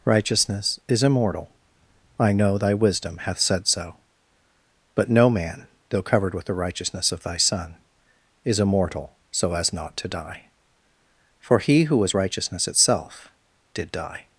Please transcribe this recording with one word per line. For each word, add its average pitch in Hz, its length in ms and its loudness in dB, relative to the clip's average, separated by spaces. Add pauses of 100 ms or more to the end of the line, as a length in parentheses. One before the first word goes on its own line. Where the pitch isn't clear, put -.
Righteousness 107 840 0
is 120 160 2
immortal; 113 480 0 (680)
I 107 140 4
know 101 240 2
thy 101 160 0
wisdom 95 460 0
hath 92 200 -6
said - 280 0
so; 85 300 -4 (960)
but 104 160 0
no 117 180 8
man, 85 380 -4 (220)
though 101 120 -2
covered 98 320 0
with 87 120 -8
the 98 100 -4
righteousness 90 560 -4
of 85 100 -10
thy 87 160 -8
Son, 82 400 -2 (680)
is 107 160 0
immortal 98 580 0 (120)
so - 240 -2
as 85 180 -2
not 80 260 -10
to - 100 -8
die; 85 420 -10 (920)
for 117 200 2
he 147 240 4
who 151 140 0
was 101 180 0
righteousness 95 520 -4
itself - 680 -2 (400)
did 87 180 -6
die. 85 360 -8 (100)